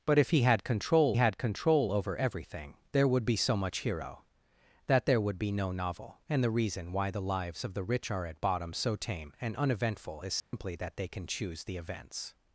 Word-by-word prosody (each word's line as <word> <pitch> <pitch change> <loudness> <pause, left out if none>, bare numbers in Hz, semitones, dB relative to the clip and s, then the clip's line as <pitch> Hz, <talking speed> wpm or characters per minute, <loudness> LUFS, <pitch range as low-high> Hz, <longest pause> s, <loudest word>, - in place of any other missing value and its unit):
But 150 -2 +5
if 145 - +6
he 155 -5 +6
had 115 -5 +5
control 135 +4 +4
had 115 -5 +4
control 130 +1 +3
over 100 -3 -1
everything, 75 0 -4
there 140 -1 +5
would 125 -3 +2
be 115 -3 +2
so 130 +2 +3
much 95 -2 -2
hero - - -5 0.6
that 130 -2 +5
there 125 -5 +5
would 100 -3 -2
be 105 -1 -1
no 100 -2 -1
novel. 90 -2 -6
And 140 -4 +2
the 115 - +3
reason 95 -6 -1
why 100 +1 -1
the 105 - -4
lives 95 -3 -3
of 95 - -5
the 100 - -3
rich 120 +1 -2
are 95 -3 -2
at 80 -2 -11
bottom 90 -4 -1
so 115 +1 0
tame 80 -11 -6
and 115 -3 -3
uneventful 120 -7 -1
is - - -5
simply - - -4
that - - -8
they - - -4
can - - -9
choose 80 -1 -4
the 90 - -7
events. 85 - -8
105 Hz, 215 wpm, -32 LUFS, 90-125 Hz, 0.6 s, if